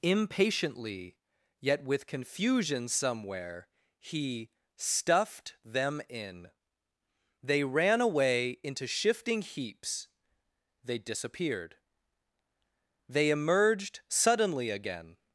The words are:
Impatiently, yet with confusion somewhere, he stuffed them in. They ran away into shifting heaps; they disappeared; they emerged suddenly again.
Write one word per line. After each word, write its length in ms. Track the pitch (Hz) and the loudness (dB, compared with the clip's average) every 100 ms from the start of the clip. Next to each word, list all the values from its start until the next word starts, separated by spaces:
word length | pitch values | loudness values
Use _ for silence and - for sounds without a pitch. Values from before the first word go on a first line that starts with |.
Impatiently, 1120 | 170 202 214 - 208 - 160 123 113 95 90 _ _ _ _ _ | 2 2 0 2 2 2 -4 -4 -8 -8 -10 _ _ _ _ _
yet 240 | 131 143 | 0 0
with 240 | 135 139 - | 0 -2 -2
confusion 800 | 139 127 - 220 254 160 131 120 | -10 -8 -2 2 2 2 -2 -2
somewhere, 800 | - 135 117 98 95 87 87 - _ _ _ | -2 0 -2 -6 -8 -8 -12 -16 _ _ _
he 500 | - 160 139 120 113 _ _ | -8 -4 -4 -6 -10 _ _
stuffed 800 | _ - - - 175 220 - - - | _ -2 0 4 4 4 -6 -16 -16
them 360 | 113 123 139 151 - | -6 -2 -2 -4 -8
in. 400 | 120 101 90 87 _ _ _ _ _ _ _ _ _ | -10 -10 -12 -20 _ _ _ _ _ _ _ _ _
They 220 | 123 143 | 0 2
ran 360 | 139 139 185 226 | 4 2 4 4
away 580 | 240 151 135 123 123 123 | 4 4 4 4 0 -4
into 240 | 143 135 131 | -8 -8 -6
shifting 540 | - 208 226 - 226 | 0 2 0 -2 -2
heaps; 680 | 180 - 120 - - - - _ _ _ _ _ _ _ | -4 -8 -8 -8 -8 -8 -10 _ _ _ _ _ _ _
they 140 | - 120 | -6 -6
disappeared; 760 | 104 107 120 - 165 104 85 - _ _ _ _ _ _ _ _ _ _ _ _ - | -4 -6 -6 -4 -2 -2 -6 -18 _ _ _ _ _ _ _ _ _ _ _ _ -2
they 220 | 135 151 | 2 4
emerged 720 | 147 151 185 214 214 196 - _ | 2 4 4 4 2 -4 -14 _
suddenly 580 | - 226 233 208 143 120 | 2 4 4 2 0 -2
again. 480 | 101 101 87 82 85 _ | -2 -4 -8 -10 -20 _